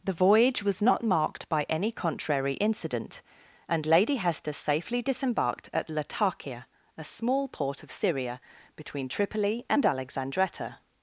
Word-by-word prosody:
The 195 - -1
voyage 210 +7 +5
was 200 0 0
not 235 +2 +4
marked 165 -8 +1
by 150 -3 0
any 185 +8 0
contrary 145 -8 -1
incident, 215 +1 -1 0.5
and 160 -2 0
Lady 175 - +5
Hester 170 -6 -1
safely 160 +13 -1
disembarked 260 -2 0
at - - -1
Latakia, 150 - -2 0.3
a 160 - -8
small 260 - -1
port 140 - -4
of - - -14
Syria, 130 - -1 0.4
between 145 -3 -6
Tripoli 210 - -1
and 285 - +3
Alexandretta. 135 +7 -1
175 Hz, 135 wpm, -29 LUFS, 145-220 Hz, 0.5 s, voyage